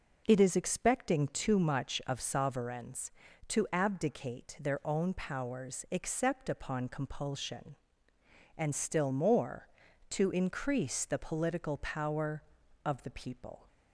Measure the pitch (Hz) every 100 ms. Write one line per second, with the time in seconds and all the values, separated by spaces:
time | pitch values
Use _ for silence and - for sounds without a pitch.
0 | _ _ - 208 196 180 - - 226 254
1 | - 160 143 - - 202 160 135 123 -
2 | - 127 - 143 135 127 120 123 117 127
3 | - - - - - 220 - 175 208 185
4 | 151 - 131 120 - - 147 143 - 151
5 | 180 185 - 139 123 127 131 - - 180
6 | - - 254 - - 143 - 131 127 -
7 | 135 - 143 139 - 117 - 143 _ _
8 | _ _ _ - - - 156 139 - 160
9 | 139 135 180 233 127 - - - - _
10 | - - 190 180 185 - - 277 143 -
11 | - 143 - 160 165 165 - 143 - 160
12 | 151 151 151 151 - - _ - - 131
13 | 143 - 131 123 - - - _ _